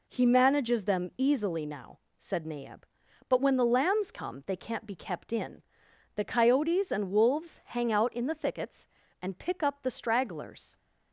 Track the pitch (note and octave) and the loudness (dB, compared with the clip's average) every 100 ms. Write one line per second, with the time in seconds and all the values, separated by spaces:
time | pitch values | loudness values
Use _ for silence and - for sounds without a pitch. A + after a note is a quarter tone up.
0 | _ - A#3+ B3 C4 C#4+ A3+ A#3 F#3+ F#3 | _ 2 4 6 6 2 0 0 0 0
1 | F3+ - C4 C#4 G3+ E3 D3+ C#3+ A2 - | -2 0 0 2 0 -2 -4 -8 -14 -20
2 | _ _ - F3+ D#3 D3 B2+ - _ _ | _ _ -6 -4 -4 -8 -10 -16 _ _
3 | _ _ _ B3+ C4+ C4 A#3+ B3 D#4+ G#4+ | _ _ _ 2 4 4 4 4 2 0
4 | - - C3+ A2+ - F#3 - A3+ G3 F#3+ | -2 -6 -8 -8 -6 -6 -4 -8 -6 -12
5 | - F3 - A3+ D#3 D#2 _ _ _ _ | -6 -8 -4 -4 -4 -10 _ _ _ _
6 | _ - G#3 A#3 A#3 C4 D#4 F4 G4+ G#3+ | _ -6 -2 4 4 4 2 0 0 -2
7 | F#3+ G3+ A#3 D4 E4 - - A#3+ A#3+ G#3+ | 0 4 4 2 -4 -14 -8 -4 0 2
8 | A#3+ A#3+ B3 D#4+ F#3+ E3+ G3 - - _ | 0 0 -4 -2 -4 -4 -10 -10 -16 _
9 | _ _ F#3 F#3 - F#4 C#4+ C#4+ C4 - | _ _ -8 -6 -6 -2 -2 -2 -6 -4
10 | - A#3 B3 D#3+ A2 - - - _ _ | 0 0 0 -6 -10 -10 -12 -12 _ _
11 | _ | _